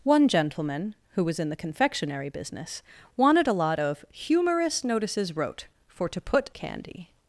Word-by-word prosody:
One 290 0 +7
gentleman, 160 - -1 0.2
who 190 - 0
was 165 -1 -2
in 160 -3 -1
the 155 - -5
confectionery 155 - -1
business, 140 - -9 0.3
wanted 290 +6 +6
a 235 - +4
lot 160 -4 +1
of 145 0 -2
"humorous 335 -1 +1
notices 215 -7 -1
wrote 150 -1 -5 0.2
for 175 -2 -5
to 180 - -7
put 270 +8 +1
candy." 220 -6 -12
185 Hz, 155 wpm, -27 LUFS, -, 0.3 s, One